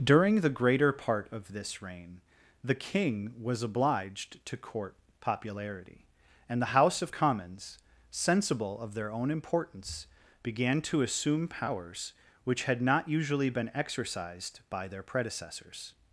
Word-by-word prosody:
During 180 - +8
the 155 - +5
greater 130 +2 +5
part 115 -6 -2
of 100 -3 -11
this 105 -1 -6
reign, 90 -1 -13 0.4
the 135 +2 +3
king 130 - -1
was 120 +1 -2
obliged 120 -4 -1
to - - -6
court - - -8 0.2
popularity; 105 -3 -5 0.4
and 120 0 0
the 125 0 0
house 180 +6 +7
of 175 - -6
commons, 105 - -1 0.3
sensible 110 - +2
of 110 -2 -9
their 105 -2 -4
own 120 +5 -2
importance, 100 - -3 0.3
began 125 +5 +1
to 155 -2 +1
assume 150 +7 +2
powers 85 - -5 0.3
which 125 -1 +1
had 125 -3 +1
not 135 +6 +4
usually 145 -3 +2
been 120 -2 -2
exercised 85 +1 -4
by 95 - -5
their 95 0 -10
predecessors. 120 +2 -5
120 Hz, 140 wpm, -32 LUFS, 100-145 Hz, 0.4 s, During